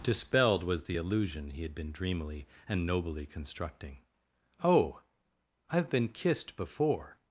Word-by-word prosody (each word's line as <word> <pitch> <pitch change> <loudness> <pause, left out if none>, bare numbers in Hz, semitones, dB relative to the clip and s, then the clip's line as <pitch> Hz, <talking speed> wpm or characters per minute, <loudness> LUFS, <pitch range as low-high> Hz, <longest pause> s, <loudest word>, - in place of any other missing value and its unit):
Dispelled 115 -8 +5
was 85 -2 -1
the 90 - -2
illusion 85 -5 -1
he 80 +4 -8
had 75 -2 -8
been 75 -2 -7
dreamily 75 -5 -4 0.2
and 85 -2 0
nobly 85 -4 -2
constructing. 75 -2 -9 0.7
"Oh, - - +5 0.7
I've 170 +1 +2
been 120 -4 +2
kissed 115 - -1
before!" - - -1
85 Hz, 130 wpm, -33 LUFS, 75-95 Hz, 0.7 s, Dispelled